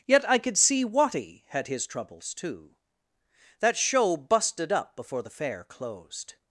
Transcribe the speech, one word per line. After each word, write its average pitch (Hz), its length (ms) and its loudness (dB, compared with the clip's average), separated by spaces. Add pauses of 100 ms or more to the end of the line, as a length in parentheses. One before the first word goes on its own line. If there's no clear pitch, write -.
Yet 262 240 4
I 247 80 4
could 233 200 -2
see 262 260 4
Watty 208 640 -2
had 139 180 -4
his 127 200 -6
troubles 92 460 -10
too. 85 420 -10 (840)
That 226 180 2
show 208 400 2
busted 170 540 0
up - 240 -2
before 123 260 -6
the 113 80 -12
fair 110 340 -6
closed. - 720 -12 (160)